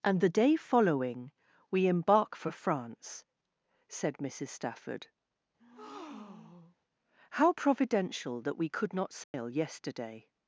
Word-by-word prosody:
'And 195 -3 +3
the 195 - +5
day 230 - +5
following 140 - +1 0.4
we 190 0 +3
embark 185 +4 +4
for 160 - -6
France,' 130 -7 -5 0.6
said - - -4
Missus - - -7
Stafford; - - -9 2.2
'how 330 +5 +5
providential 230 - 0
that 145 +4 -5
we 165 -1 -2
could 210 +6 -4
not 190 +1 -4
sail 115 0 -9
yesterday!' 125 -6 -6
175 Hz, 110 wpm, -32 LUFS, 130-215 Hz, 2.2 s, the